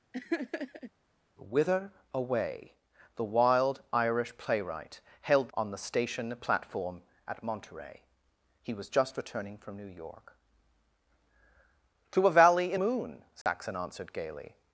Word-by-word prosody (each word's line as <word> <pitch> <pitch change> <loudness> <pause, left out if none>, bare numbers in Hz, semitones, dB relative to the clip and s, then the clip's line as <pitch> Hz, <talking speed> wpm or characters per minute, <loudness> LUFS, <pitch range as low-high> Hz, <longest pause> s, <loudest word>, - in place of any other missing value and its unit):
"Whither 185 - +1 0.2
away," 125 -2 -3 0.4
the 115 - -4
wild 125 +4 +4
Irish 120 0 +1
playwright - - -4 0.2
hailed 135 -4 +3
on 110 -2 -2
the 100 - -8
station 120 0 -2
platform 90 -6 -2 0.3
at - - -8
Monterey. - - -9 0.6
He 120 - -7
was 100 -2 -10
just 130 0 +2
returning 100 0 -7
from 105 -1 -14
New 100 0 -13
York. 90 -4 -16 1.7
"To 185 +1 +5
a 195 - +6
valley 175 +2 +8
in 195 - 0
moon," 230 +6 -2
Saxon - - -4
answered - - -8
gaily. - - -10
125 Hz, 115 wpm, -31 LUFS, 110-180 Hz, 1.7 s, valley